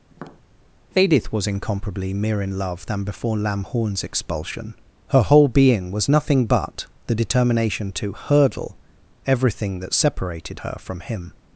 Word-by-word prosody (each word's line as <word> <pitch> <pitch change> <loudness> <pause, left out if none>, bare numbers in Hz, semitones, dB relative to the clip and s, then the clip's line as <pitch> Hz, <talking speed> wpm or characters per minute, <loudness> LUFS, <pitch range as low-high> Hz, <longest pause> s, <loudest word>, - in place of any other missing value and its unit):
Edith 180 - +4
was 105 -2 -1
incomparably 100 -2 -4
mere 105 +1 -1
in 95 0 -4
love 90 -2 -5
than 100 -2 -3
before 110 +3 -3
Lamhorn's 105 0 -2
expulsion. - - -5 0.3
Her 135 - +5
whole 145 +4 +7
being 125 -8 +4
was 105 +7 0
nothing 145 -4 +3
but - - -1 0.2
the 115 - 0
determination 115 -3 +1
to 100 +1 -4
hurdle 145 +6 +1 0.5
everything 115 -8 0
that 95 - -9
separated 90 - 0
her - - -7
from 90 -2 -9
him. 90 -6 -8
105 Hz, 135 wpm, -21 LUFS, 95-125 Hz, 0.5 s, whole